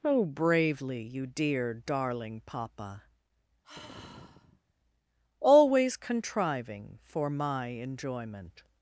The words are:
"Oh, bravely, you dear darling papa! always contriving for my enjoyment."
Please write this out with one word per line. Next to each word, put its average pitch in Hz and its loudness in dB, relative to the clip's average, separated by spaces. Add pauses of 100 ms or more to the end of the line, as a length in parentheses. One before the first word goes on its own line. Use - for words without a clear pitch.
"Oh, 269 2
bravely, 147 0
you 131 -8
dear 127 0
darling 117 -4
papa! 104 -8 (2250)
always 262 8
contriving 123 -4
for 147 -4
my 143 -2
enjoyment." 120 -8 (160)